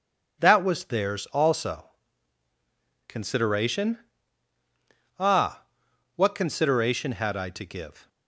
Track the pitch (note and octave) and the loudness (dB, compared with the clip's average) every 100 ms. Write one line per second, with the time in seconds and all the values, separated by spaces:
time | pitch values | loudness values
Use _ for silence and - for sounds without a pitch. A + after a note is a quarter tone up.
0 | _ _ _ _ E3+ G#3 F#3 E3 - A2+ | _ _ _ _ 6 6 4 -4 -2 -2
1 | G2+ G2+ - C#3 D#3 D3+ G2 D#2+ - _ | 0 -4 -4 2 2 2 -4 -8 -14 _
2 | _ _ _ _ _ _ _ _ _ _ | _ _ _ _ _ _ _ _ _ _
3 | - A2+ G#2 A#2+ A2 G#2 A#2 - G#3 A#3 | -14 -12 -4 -2 0 0 0 -2 -4 -4
4 | _ _ _ _ _ _ _ _ _ _ | _ _ _ _ _ _ _ _ _ _
5 | _ - G3 F#3 G#2 - _ _ _ _ | _ -4 2 2 2 -4 _ _ _ _
6 | _ - G3+ G3 F3 - D3 B2+ A2+ B2 | _ 0 0 0 -4 0 2 2 0 -2
7 | C#3 A2+ A2 G2 F#2 - F#2 F#2+ D#2 - | -6 -4 -4 -4 -8 -10 -12 -10 -12 -16
8 | _ _ | _ _